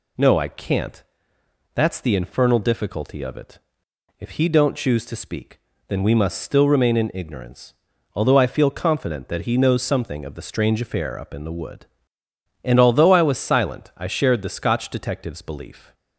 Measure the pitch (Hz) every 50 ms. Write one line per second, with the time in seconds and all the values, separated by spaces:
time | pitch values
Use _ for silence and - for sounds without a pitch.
0 | _ _ _ - 139 135 101 80 73 73 - - - - 151 101 65 52 - -
1 | _ _ _ _ _ _ _ _ _ _ _ _ _ _ _ - 139 170 - -
2 | - 127 104 95 87 - - - 127 123 120 117 98 120 117 - 107 98 - 80
3 | 76 - - 73 67 65 60 55 57 _ - _ _ _ _ _ _ _ _ _
4 | _ _ _ _ - - - - 156 175 151 156 147 143 - - - 135 120 113
5 | - - 120 - - _ 87 71 - _ - _ _ _ _ _ _ _ 104 95
6 | 95 107 117 113 101 92 - - - - - 139 143 143 143 135 123 120 117 117
7 | 110 - - 95 87 80 76 64 60 58 - - - - _ _ _ _ _ _
8 | _ _ _ 95 110 123 135 139 127 123 - - 147 139 139 - - 170 156 -
9 | - 90 78 69 65 - 85 85 85 110 120 127 131 131 127 123 - - 143 127
10 | 117 - 76 76 71 71 76 - - - - - 107 110 110 107 120 - - 95
11 | 78 65 60 - - _ - 71 76 80 82 85 80 55 - - - _ _ _
12 | _ _ _ _ _ _ _ _ _ _ _ _ - 127 123 123 123 123 117 139
13 | 160 185 190 175 165 147 135 - - - 147 123 107 76 65 - - - _ -
14 | 90 92 - - 143 131 123 110 95 92 - - - 123 113 120 - - - 110
15 | - 104 92 - - 87 76 - - - 78 69 67 55 - - - - _ _
16 | _ _ _